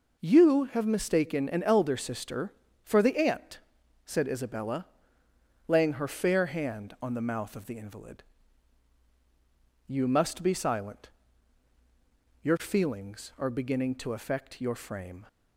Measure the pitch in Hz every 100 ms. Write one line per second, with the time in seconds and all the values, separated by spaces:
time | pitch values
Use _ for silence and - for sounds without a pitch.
0 | _ _ 165 285 339 277 262 233 220 214
1 | - 165 156 143 139 170 196 220 151 127
2 | - 120 - 123 190 _ _ _ - 214
3 | 226 285 311 - - - _ _ _ _
4 | - - 131 127 123 113 110 139 - _
5 | _ _ _ _ _ _ - 160 160 143
6 | 143 - 180 185 175 160 139 110 101 -
7 | 127 120 117 113 104 113 101 113 107 -
8 | 113 - _ _ _ _ _ _ _ _
9 | _ _ _ _ _ _ _ _ - 135
10 | 127 135 165 - 175 180 156 110 101 -
11 | - _ _ _ _ _ _ _ _ _
12 | _ _ _ _ 143 165 - 208 170 101
13 | 98 101 - - 135 123 127 131 131 127
14 | 131 110 - - - - 123 117 - 101
15 | 90 90 107 _ _